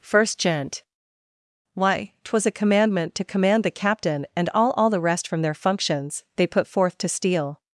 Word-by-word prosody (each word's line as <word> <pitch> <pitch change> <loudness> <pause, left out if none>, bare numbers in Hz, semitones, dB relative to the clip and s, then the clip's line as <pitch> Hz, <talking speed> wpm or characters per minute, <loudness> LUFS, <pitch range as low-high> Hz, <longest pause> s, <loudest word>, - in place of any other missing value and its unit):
First 210 -1 +2
Gent. 155 -6 -1 0.9
Why, 195 +1 0
'twas 225 -1 0
a - - +2
commandment 205 -4 +2
to 195 - -2
command 195 +3 +2
the 180 - 0
captain 180 -9 -1
and 175 -1 0
all 225 +4 +4
all 225 -4 +3
the 200 -4 0
rest 170 0 0
from 165 -2 -3
their 155 -1 0
functions: 155 -4 -2
they 180 - +3
put 190 +2 0
forth 180 -2 0
to 180 - -3
steal. 165 -6 -1
190 Hz, 175 wpm, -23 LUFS, 170-205 Hz, 0.9 s, all